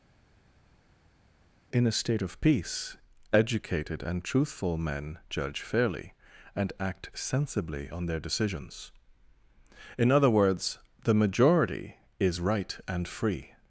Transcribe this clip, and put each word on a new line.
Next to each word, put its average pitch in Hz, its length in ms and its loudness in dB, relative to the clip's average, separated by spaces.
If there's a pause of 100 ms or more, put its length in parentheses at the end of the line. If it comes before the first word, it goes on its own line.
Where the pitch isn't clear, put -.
(1700)
"In 120 120 4
a 113 60 2
state 113 300 -2
of 92 200 -6
peace, - 560 0 (340)
educated 107 720 0
and 87 220 -4
truthful 101 500 0
men 76 440 -6 (100)
judge 71 320 -6
fairly, 110 500 -2 (420)
and 98 260 -4
act - 380 -6
sensibly 80 720 -4
on 87 160 -6
their 82 120 -2
decisions. 80 720 -6 (1080)
In 120 120 4
other 139 200 6
words, 98 480 2 (260)
the 113 100 4
majority 107 840 4 (220)
is 87 220 0
right 95 480 -2
and 87 220 -4
free. - 480 -4 (140)